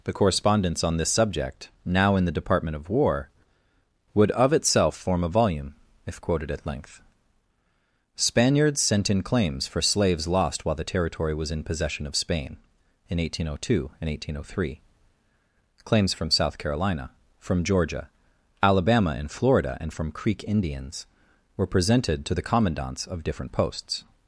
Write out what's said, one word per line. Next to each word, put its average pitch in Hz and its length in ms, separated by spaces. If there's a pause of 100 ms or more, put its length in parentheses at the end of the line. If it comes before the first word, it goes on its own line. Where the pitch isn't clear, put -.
The 95 100
correspondence 98 680
on 82 140
this 80 140
subject, 76 580 (160)
now 95 300
in 92 100
the 87 60
Department 82 440
of 76 140
War, 95 400 (880)
would 104 160
of 135 200
itself 101 440
form 90 280
a 85 60
volume, 82 460 (320)
if - 120
quoted 78 300
at 71 160
length. - 380 (1120)
Spaniards 143 680
sent 101 300
in 95 100
claims 85 460
for - 140
slaves 90 460
lost 87 380
while 80 100
the 78 80
Territory 82 520
was 78 160
in 78 120
possession 78 440
of 71 80
Spain, 80 420 (520)
in 87 100
eighteen 80 280
oh 76 100
two 76 340 (100)
and 80 80
eighteen 76 280
oh 71 60
three. 76 380 (1040)
Claims 101 300
from 80 160
South 73 260
Carolina, 76 540 (280)
from 87 260
Georgia, 82 440 (540)
Alabama 98 560
and 76 120
Florida, 87 520
and 80 100
from 78 200
Creek - 360
Indians, 73 580 (520)
were 98 80
presented 90 580
to - 100
the 80 100
commandants 71 640
of 82 200
different 73 260
posts. - 540 (240)